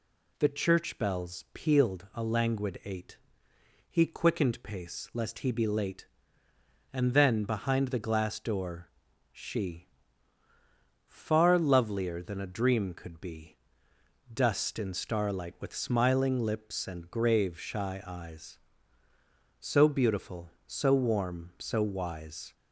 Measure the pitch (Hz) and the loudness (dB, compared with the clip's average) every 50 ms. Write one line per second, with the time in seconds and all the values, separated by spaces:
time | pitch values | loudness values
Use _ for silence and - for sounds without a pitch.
0 | _ _ _ _ _ _ _ _ 147 143 131 - - 175 170 165 - - - _ | _ _ _ _ _ _ _ _ 0 0 0 0 2 4 4 4 2 -4 -4 _
1 | 117 101 92 90 90 87 87 - - _ _ - - 156 151 143 131 104 95 90 | 0 0 0 -2 -4 -6 -10 -14 -16 _ _ -4 0 4 6 6 6 4 0 -6
2 | - - - 117 113 113 113 117 117 117 117 101 104 98 92 101 - 104 98 90 | -10 -10 -8 -4 -2 0 2 2 2 2 0 0 -2 -4 -4 -6 -8 -6 -6 -6
3 | - - - _ _ _ _ _ _ _ _ _ _ _ _ _ _ _ _ 170 | -8 -14 -20 _ _ _ _ _ _ _ _ _ _ _ _ _ _ _ _ 2
4 | 165 165 - - - 170 165 - 156 123 117 - - - 107 95 87 85 - - | 2 2 0 2 2 2 4 4 2 2 2 -2 -8 -8 -8 -8 -8 -8 -12 -14
5 | - - - 117 113 110 - - - 131 113 110 110 107 104 107 104 95 95 - | -14 -8 -4 -4 -4 -4 -4 -4 -4 -2 0 0 0 0 2 0 0 -2 -4 -8
6 | - _ _ _ _ _ _ _ _ _ _ _ _ _ _ _ _ _ - 131 | -18 _ _ _ _ _ _ _ _ _ _ _ _ _ _ _ _ _ -2 0
7 | 123 123 120 143 147 135 117 107 104 98 110 101 - 139 131 135 139 123 123 113 | 0 4 4 4 4 4 4 2 0 -2 -4 -4 0 0 0 2 0 0 -2 -4
8 | 104 113 113 110 110 107 - - _ 117 104 95 92 87 85 85 87 _ _ _ | 0 0 0 0 0 -2 -4 -6 _ -2 -2 -2 -2 -4 -6 -10 -12 _ _ _
9 | _ _ _ _ _ _ _ - - - - 120 101 90 85 85 - _ _ _ | _ _ _ _ _ _ _ -16 -14 -6 -2 -2 -2 -2 -4 -10 -16 _ _ _
10 | _ _ _ _ _ _ _ _ _ _ _ _ _ _ _ _ _ _ _ _ | _ _ _ _ _ _ _ _ _ _ _ _ _ _ _ _ _ _ _ _
11 | _ _ - - - - 156 160 170 175 180 175 165 143 135 131 120 107 104 98 | _ _ -20 -20 -2 2 4 4 6 6 4 4 4 6 6 4 4 2 -2 -2
12 | 95 90 85 87 87 - 101 95 98 92 92 - 120 127 127 113 101 92 85 - | -2 -2 -2 -4 -6 -6 -6 -6 -6 -8 -2 0 2 2 4 2 0 -2 -6 -8
13 | - 90 85 82 - 90 82 80 78 - _ _ _ _ _ _ _ _ _ _ | -12 -14 -12 -10 -10 -10 -10 -10 -14 -18 _ _ _ _ _ _ _ _ _ _
14 | _ _ _ _ _ 123 110 - 131 113 104 - - - - - 104 95 90 - | _ _ _ _ _ -12 -2 0 2 2 2 0 -6 -6 -4 -4 -4 -4 -4 -6
15 | - - 117 107 104 104 101 92 87 87 - _ - - - - - - 123 117 | -4 -2 -2 0 0 0 -2 -2 -6 -8 -10 _ -12 -10 -8 -10 -4 0 2 2
16 | 120 127 131 131 135 135 131 127 117 107 107 107 - _ - - - - 92 87 | 4 4 4 2 2 0 0 0 0 0 -2 -2 -6 _ -10 -10 -8 -8 -8 -10
17 | 82 85 - 117 117 117 113 110 101 90 87 - - - - 107 98 95 95 95 | -10 -6 -4 0 2 4 4 4 2 0 -2 -8 -12 -6 -4 -4 -4 -4 -4 -6
18 | - 92 90 87 85 82 80 78 - - - _ _ _ _ _ _ _ _ _ | -8 -8 -10 -8 -8 -10 -12 -14 -16 -20 -20 _ _ _ _ _ _ _ _ _
19 | _ _ _ _ _ _ _ _ _ _ _ _ - - - 143 147 156 139 139 | _ _ _ _ _ _ _ _ _ _ _ _ -14 0 4 6 6 6 4 2
20 | 123 113 104 95 - - 95 87 87 82 _ _ _ - - - - 135 139 135 | 2 2 2 0 -4 -8 -12 -12 -12 -14 _ _ _ -14 -10 -2 2 2 2 4
21 | 127 117 110 104 95 90 87 85 85 90 _ _ - - - 110 107 104 95 95 | 2 2 0 0 0 -2 -6 -8 -10 -12 _ _ -8 -4 0 0 0 0 -2 -4
22 | 90 87 80 78 80 78 - - - - _ _ _ _ | -4 -4 -6 -8 -10 -12 -14 -14 -16 -16 _ _ _ _